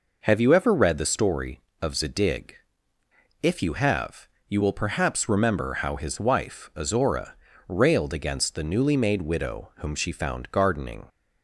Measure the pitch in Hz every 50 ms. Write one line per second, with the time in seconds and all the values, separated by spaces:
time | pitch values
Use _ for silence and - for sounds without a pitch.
0 | _ _ _ _ - - 107 104 117 127 160 185 - 247 208 147 107 87 80 73
1 | 76 - - - 113 98 82 67 65 64 - - _ _ _ _ - 80 71 -
2 | 80 71 65 - 104 90 65 58 - - - - _ _ _ _ _ _ _ _
3 | _ _ _ _ _ _ _ _ - 165 180 - 104 82 69 76 131 143 101 65
4 | 53 50 - - - _ _ _ _ _ 101 101 98 98 95 - 107 104 - 180
5 | 185 165 - - - - 107 98 113 117 107 - 64 67 64 - - 73 73 73
6 | 78 73 - - 101 120 131 101 113 - - - - - _ 80 78 73 104 120
7 | 139 120 76 62 - - - - _ _ - - _ - 92 87 123 160 165 113
8 | 76 71 82 76 - 73 69 65 - - _ - 76 78 90 113 135 147 147 135
9 | 117 104 104 95 80 76 82 80 69 62 55 53 - - _ - - 76 76 -
10 | - 90 78 - 80 71 62 62 62 - - 101 98 98 87 71 67 60 55 52
11 | - - _ _ _ _ _ _